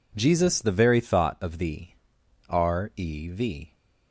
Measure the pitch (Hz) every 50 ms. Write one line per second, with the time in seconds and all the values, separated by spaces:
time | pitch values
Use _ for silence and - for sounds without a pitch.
0 | _ _ - 101 107 147 175 165 180 180 - - - 110 92 92 117 120 120 120
1 | - - - 90 82 76 - _ 95 85 80 80 90 82 76 - 87 - _ _
2 | _ _ _ _ _ _ _ _ _ - 85 87 85 85 87 87 101 110 _ -
3 | 90 80 76 73 78 85 87 95 123 113 80 71 78 - _ _ _ _ _ _
4 | _ _